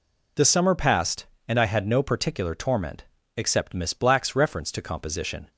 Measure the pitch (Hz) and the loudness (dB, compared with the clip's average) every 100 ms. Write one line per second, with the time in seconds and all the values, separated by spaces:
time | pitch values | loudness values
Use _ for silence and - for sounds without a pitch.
0 | _ _ _ - 143 180 185 170 143 98 | _ _ _ 2 4 4 2 4 4 2
1 | 85 - - _ - 117 110 110 98 123 | 0 -6 -12 _ -2 2 2 2 2 0
2 | 135 120 - - 87 82 - 120 78 - | 0 -2 -2 -4 -4 -4 -2 -2 -2 -8
3 | - _ _ - 107 110 - 92 82 - | -18 _ _ -6 0 -2 -2 -4 -4 0
4 | 123 135 - 131 151 - 73 - - 80 | 2 2 0 0 0 0 -6 -10 -8 -8
5 | 78 82 76 78 76 | -6 -6 -6 -8 -14